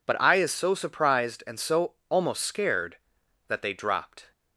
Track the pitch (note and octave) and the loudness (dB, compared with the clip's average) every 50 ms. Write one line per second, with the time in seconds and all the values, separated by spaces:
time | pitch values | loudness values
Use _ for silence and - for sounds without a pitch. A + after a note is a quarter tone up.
0 | _ - F3 - - D3 F3 G3 F3+ D3 - - - F3+ G3 - - D#3+ - - | _ -2 0 4 4 4 6 4 2 0 -2 -2 0 0 0 0 -4 -8 -2 0
1 | D#3 C#3+ C3+ B2 A#2+ A#2+ G#2+ - - - A#2 A2+ - - D#3+ E3 F3 - _ _ | 2 4 4 2 0 -2 -6 -12 -14 -14 -10 -8 -2 0 0 0 0 0 _ _
2 | _ _ D3 F#3 F3+ C#3+ A2 - - - - - G#3 F3 A2 F2+ E2+ E2+ - _ | _ _ 0 2 2 0 -2 -2 -6 -6 -4 -2 -2 0 0 0 -2 -6 -10 _
3 | _ _ _ _ _ _ _ _ _ _ A2+ - - G#2 G2 - - G#2 G2 E2 | _ _ _ _ _ _ _ _ _ _ -6 -4 -4 -6 -6 -4 -2 -2 -2 -2
4 | - _ _ - - - _ _ _ _ _ | -4 _ _ -20 -20 -20 _ _ _ _ _